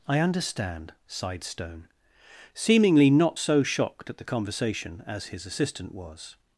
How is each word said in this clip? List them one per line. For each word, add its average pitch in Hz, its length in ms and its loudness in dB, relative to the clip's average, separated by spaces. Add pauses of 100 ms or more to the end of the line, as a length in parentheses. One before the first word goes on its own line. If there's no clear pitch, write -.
"I 143 120 2
understand," 107 720 -4 (140)
sighed 92 360 -8
Stone, 82 440 -12 (640)
seemingly 190 560 6
not 156 300 4
so 147 260 2
shocked - 460 -2
at 117 80 -12
the - 80 -18
conversation 104 840 -4
as 104 200 -10
his - 180 -12
assistant - 480 -6
was. 82 440 -16 (200)